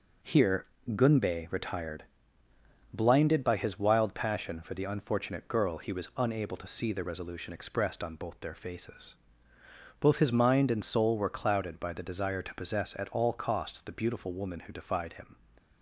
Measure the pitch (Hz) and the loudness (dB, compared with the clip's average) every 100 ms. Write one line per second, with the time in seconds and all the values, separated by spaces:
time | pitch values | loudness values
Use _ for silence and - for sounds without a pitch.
0 | _ _ - 156 104 92 - _ - 104 | _ _ 2 6 6 2 -2 _ -6 4
1 | 131 147 101 85 85 92 - 90 82 78 | 6 6 4 -2 -4 -6 -4 -6 -6 -8
2 | - _ _ _ _ _ _ _ - 104 | -14 _ _ _ _ _ _ _ -12 2
3 | 113 139 151 151 127 107 110 95 101 113 | 6 6 6 4 2 2 0 2 4 4
4 | 110 - 110 104 - 82 - 92 95 104 | 2 0 -4 -2 -4 -8 -8 -6 -4 -6
5 | - 104 - 87 - 117 95 80 - 90 | -2 -4 -2 -8 -2 0 0 -2 -6 -6
6 | 87 - 120 110 101 92 98 - 117 98 | -6 -2 -2 -2 -6 -8 -6 -4 -2 -2
7 | 87 85 87 85 - 85 - - 101 - | -4 -6 -6 -8 -10 -8 -4 0 -2 -2
8 | 85 80 87 - 82 80 92 87 - - | -8 -6 -10 -8 -10 -8 -10 -8 -10 -12
9 | - - _ _ _ - - - - _ | -16 -16 _ _ _ -20 -20 -20 -20 _
10 | 147 143 143 120 120 135 139 113 - 117 | 2 4 2 6 6 4 2 0 0 2
11 | 110 113 101 - 107 101 90 80 87 85 | 2 2 -2 0 0 0 -2 -6 -6 -6
12 | 90 90 98 95 - - 90 107 90 - | -8 -4 -2 -4 -6 -10 -4 -2 -2 -6
13 | 101 117 120 113 - 104 76 - - - | -6 0 -2 -2 -2 -2 -2 -8 -10 -4
14 | 113 117 92 90 98 85 - 80 - 92 | -4 -2 -8 -6 -6 -8 -10 -14 -4 -4
15 | 85 - - - _ - _ _ | -4 -12 -18 -20 _ -20 _ _